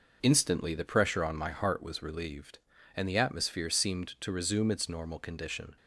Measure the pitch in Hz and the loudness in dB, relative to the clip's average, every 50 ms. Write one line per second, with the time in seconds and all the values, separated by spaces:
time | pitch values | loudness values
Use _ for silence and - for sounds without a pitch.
0 | _ _ _ _ - 123 151 - - - 90 - - 82 80 76 - - - 113 | _ _ _ _ 4 6 6 6 6 4 0 0 0 -4 -4 -4 -6 2 4 4
1 | 101 - - 95 82 80 78 76 76 78 80 - 104 98 87 - - 82 78 - | 4 4 2 0 0 0 -2 -2 -4 -4 -2 0 0 0 0 0 -4 -8 -8 -6
2 | 82 80 78 82 85 80 71 71 71 - - - _ _ _ - - - - 104 | -6 -6 -4 -4 -4 -6 -6 -10 -12 -16 -20 -20 _ _ _ -20 -20 -10 -4 -2
3 | 95 98 90 107 127 131 - 107 - - - 92 82 82 - - - 101 92 90 | -2 2 4 2 2 2 0 -2 -2 -2 -2 -2 -2 0 0 2 2 2 0 -2
4 | 90 - - _ - 104 95 90 90 90 104 104 110 110 104 - - - 85 82 | -4 -6 -8 _ -6 -4 -2 -2 0 2 2 4 4 2 2 0 -2 -6 -4 -6
5 | 82 82 82 76 - - 85 80 80 78 - - - - 78 _ _ | -6 -6 -8 -8 -8 -10 -8 -6 -6 -6 -6 -6 -8 -12 -16 _ _